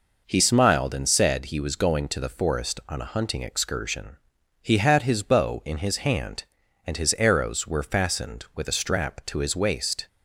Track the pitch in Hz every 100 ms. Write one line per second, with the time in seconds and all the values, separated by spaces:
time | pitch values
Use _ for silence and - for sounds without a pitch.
0 | _ _ _ 95 - 120 127 73 67 67
1 | 69 - 90 65 67 78 71 - 90 76
2 | 71 - 65 - 87 62 62 - - 71
3 | 60 110 110 - 62 - - 65 - -
4 | - - _ _ _ _ - 110 120 147
5 | 127 110 - 123 60 60 71 76 101 -
6 | - 98 55 50 - _ _ _ - 82
7 | 80 - 110 82 58 57 - 78 - 98
8 | 90 - - - - - 76 - - 92
9 | 71 - - 78 73 87 104 67 - -
10 | - _